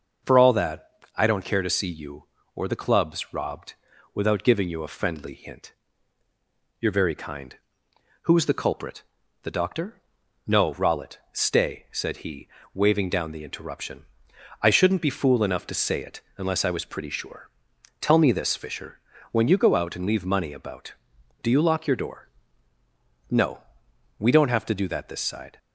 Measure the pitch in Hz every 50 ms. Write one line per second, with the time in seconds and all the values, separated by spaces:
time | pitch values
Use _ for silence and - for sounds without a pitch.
0 | _ _ _ _ _ - 131 127 127 127 117 110 90 80 78 78 - _ _ _
1 | - _ _ - 101 110 107 98 90 - 104 98 90 90 - - 101 90 85 78
2 | 76 71 71 76 _ _ _ _ _ _ _ - 92 95 110 - - - 117 101
3 | 87 78 78 - - - - 80 71 73 73 73 - - - _ _ _ _ _
4 | _ _ _ 107 101 107 107 98 - 123 117 101 98 87 82 80 78 76 - -
5 | - 90 82 76 76 73 67 - - - 67 - - - _ _ _ _ _ _
6 | _ _ _ _ _ _ _ _ _ _ _ _ _ _ _ _ - 110 90 101
7 | 95 87 78 - - - 76 71 69 64 - _ _ _ _ _ _ _ _ _
8 | _ _ _ _ _ - 170 170 151 - 131 - - 110 82 - 73 65 - -
9 | _ _ _ _ _ _ _ _ _ - 80 90 87 104 - - 170 214 _ _
10 | _ _ _ _ _ _ _ _ _ - 107 107 92 80 73 90 95 87 82 73
11 | 69 - - _ _ _ _ - - - - 123 90 73 69 - _ _ - -
12 | - 85 78 - - 82 73 71 - _ - - - _ _ 95 101 104 104 101
13 | 98 90 92 90 82 80 78 78 76 71 - - 80 78 71 - - - 67 69
14 | - _ _ _ _ _ _ - - - - _ - 113 107 - - 185 190 180
15 | - 147 - - - 131 127 113 107 95 92 90 - - 90 - - - 85 71
16 | 67 67 - - _ _ _ - 95 95 92 - - 92 87 82 - _ - -
17 | 76 73 - - - - - - - _ _ _ _ _ _ _ _ _ _ _
18 | - - 160 165 160 135 101 90 76 - - - - - - - 76 76 - _
19 | _ _ _ - - _ - 113 113 127 180 196 - 107 90 87 87 87 - 90
20 | 90 98 110 104 87 92 98 98 87 76 71 67 - 71 65 64 _ - - _
21 | _ _ _ - - _ _ _ - 117 120 143 165 170 160 156 - - 131 98
22 | 82 67 - - - _ _ _ _ _ _ _ _ _ _ _ _ _ _ _
23 | _ _ _ _ _ _ 123 117 98 67 65 - _ _ _ _ _ _ _ _
24 | _ _ _ _ 101 120 131 156 151 123 123 113 - - 107 95 98 87 82 76
25 | - - - - - - - 69 67 69 _ _ _ _